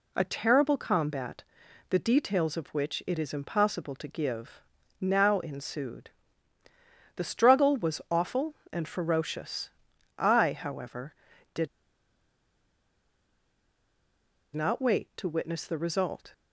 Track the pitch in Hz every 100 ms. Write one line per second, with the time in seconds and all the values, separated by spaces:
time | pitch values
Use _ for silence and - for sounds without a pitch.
0 | _ - 185 - 220 262 294 285 - 185
1 | 151 147 123 - _ _ - - _ 185
2 | 208 262 - 196 160 165 151 147 143 -
3 | - 160 151 143 139 208 208 - 147 135
4 | 139 - 147 113 117 - _ _ _ _
5 | 185 190 202 208 - 139 - 156 135 117
6 | - _ _ _ _ _ - _ _ _
7 | - - 175 - 240 262 285 277 165 -
8 | - 170 175 254 311 - - 175 160 -
9 | 165 160 160 - 156 - - _ _ _
10 | _ - 196 233 165 139 151 139 127 123
11 | 139 _ _ - _ - 160 _ _ _
12 | _ _ _ _ _ _ _ _ _ _
13 | _ _ _ _ _ _ _ _ _ _
14 | _ _ _ _ _ 151 156 247 262 175
15 | - - 175 156 - 165 - 156 165 190
16 | 180 - - - _